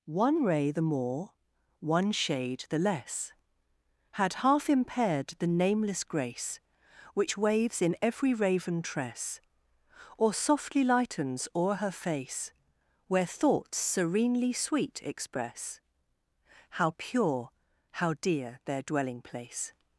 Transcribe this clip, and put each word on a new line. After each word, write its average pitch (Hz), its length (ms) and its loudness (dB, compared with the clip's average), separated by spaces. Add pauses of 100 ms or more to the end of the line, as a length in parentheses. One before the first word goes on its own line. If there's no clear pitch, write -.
One 254 380 2
ray 151 280 4
the 160 100 0
more, 143 520 -2 (460)
one 175 320 2
shade 131 580 -2
the 156 100 0
less - 540 -2 (800)
Had 185 240 2
half 285 340 4
impaired 240 680 2
the 170 80 0
nameless 196 560 2
grace - 560 -6 (540)
Which - 240 0
waves 214 440 2
in 175 200 4
every 240 320 2
raven 185 480 2
tress - 600 -6 (760)
Or 220 160 4
softly - 500 2
lightens 240 720 0
o'er 185 200 2
her 196 180 -4
face, - 600 -6 (560)
Where 185 180 2
thoughts - 520 0
serenely 240 760 0
sweet - 500 -4
express - 760 -8 (920)
How 165 260 0
pure, 151 540 -2 (420)
how 165 220 -2
dear 135 520 -4
their 135 160 -4
dwelling 131 400 -2
place. - 520 -12 (240)